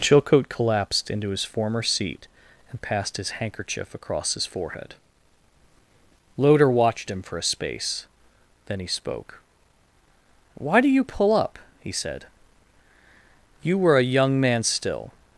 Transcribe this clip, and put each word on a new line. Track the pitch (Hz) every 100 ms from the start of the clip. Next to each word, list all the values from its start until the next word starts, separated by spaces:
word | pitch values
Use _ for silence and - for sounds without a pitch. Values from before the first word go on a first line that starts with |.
Chilcote | - 147 - 147 -
collapsed | - 117 107 98 - -
into | 107 104
his | 95
former | - - 107 113
seat | 113 - 95 - - _ - _ _
and | -
passed | - 104 98 -
his | 95
handkerchief | - 110 - 101 - 92
across | 85 - 82 -
his | -
forehead. | - - 80 - - - _ _ _ _ _ _ _ _ _ _ _ _ _ -
Loder | 139 147 143
watched | 120 117 - -
him | 98
for | - 85
a |
space; | - - 73 57 - - - _ _ _ _ _ -
then | 101
he | 90
spoke. | - - 60 - - _ _ _ _ _ _ _ _ _ _ _
"Why | - 139 214
do | 277
you | 269
pull | 262 - 202
up?" | 214 - - - _
he | -
said. | - - 67 - _ _ _ _ _ _ _ _ _ _ _ _ _
"You | 160 190
were | 180 135
a |
young | 127 131 135 135
man | 131 117
still. | 110 - 98 64 53 - _